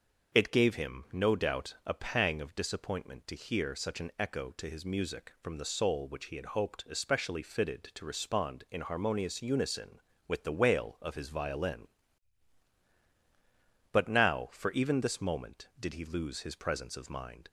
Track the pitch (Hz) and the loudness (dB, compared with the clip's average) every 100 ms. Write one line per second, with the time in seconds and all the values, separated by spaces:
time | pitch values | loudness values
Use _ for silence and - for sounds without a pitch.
0 | _ _ _ 113 104 127 120 90 71 64 | _ _ _ 4 6 6 6 4 -6 -8
1 | - 92 101 104 78 67 - - - - | -8 2 2 4 2 0 -6 -10 -6 -4
2 | - 120 92 78 76 - - 98 - 92 | 0 2 2 0 -6 -4 -4 -4 -4 -4
3 | - - - - - 113 71 69 - - | -6 -14 -10 -12 -2 0 0 -2 -6 -4
4 | 82 - 104 76 65 - 80 80 92 95 | -8 -4 -4 -2 -6 -6 -8 -6 -2 0
5 | 90 - - _ 90 78 71 - 104 73 | 0 -4 -14 _ -8 -6 -6 2 2 2
6 | 69 69 - 73 - 107 104 - - - | -4 -8 -8 -10 -4 -2 -2 -4 -8 -6
7 | - 135 - 85 - - 98 64 - - | 0 0 0 -4 -4 0 0 0 -10 -10
8 | 78 - - 107 76 64 - 90 76 85 | -8 -6 0 0 0 -4 -8 -6 -4 0
9 | 107 104 98 - 120 135 98 - 107 - | 0 0 0 -4 0 2 2 -2 -8 -16
10 | _ _ - 87 - 76 123 82 55 - | _ _ -4 -4 -2 4 6 6 0 -6
11 | 82 76 73 76 73 71 90 60 50 _ | -6 -6 -6 -4 -2 0 -2 -2 -12 _
12 | _ _ _ _ _ _ _ _ _ _ | _ _ _ _ _ _ _ _ _ _
13 | _ _ _ _ _ _ _ _ _ 107 | _ _ _ _ _ _ _ _ _ 4
14 | 98 113 104 67 62 - 98 131 135 139 | 6 6 6 6 -4 -4 0 2 2 2
15 | 120 - 95 76 57 - - - 90 80 | 2 0 0 0 -4 -14 -20 -6 -6 -4
16 | 80 85 78 64 78 - - 71 64 - | -4 -2 -2 -6 -8 -6 -4 -4 -6 -12
17 | - 67 64 58 - | -8 -8 -8 -14 -18